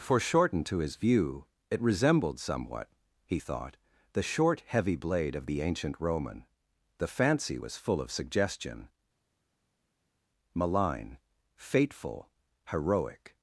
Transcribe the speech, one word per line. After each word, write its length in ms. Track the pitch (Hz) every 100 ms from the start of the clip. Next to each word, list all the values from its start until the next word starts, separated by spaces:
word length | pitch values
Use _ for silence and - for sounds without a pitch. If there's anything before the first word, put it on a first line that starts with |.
Foreshortened 640 | - 127 - 170 175 85
to 140 | 76 92
his 160 | 76
view, 500 | - 110 123 76 69 - _ _
it 100 | 110
resembled 600 | 117 92 135 165 82 62
somewhat, 500 | - 67 58 58 53 _ _ _
he 140 | _ 82
thought, 400 | - 64 65 - _ _ _
the 80 | -
short 400 | - - 160 165 -
heavy 300 | 120 95 78
blade 400 | 80 90 76 69
of 80 |
the 160 | 67 73
ancient 340 | 80 85 78 69
Roman. 460 | 85 82 67 52 - _ _ _ _ _
The 120 | 82
fancy 500 | - 131 156 - 62
was 220 | 57 -
full 220 | - 87
of 120 | 62
suggestion, 760 | - 65 101 98 - - 57 55 _ _ _ _ _ _ _ _ _ _ _ _ _ _ _ _
malign, 600 | 87 87 98 92 64 55 64 _ _ _ _
fateful, 720 | - 135 139 - 69 55 - _ _ _ -
heroic! 680 | 85 76 101 65 - - _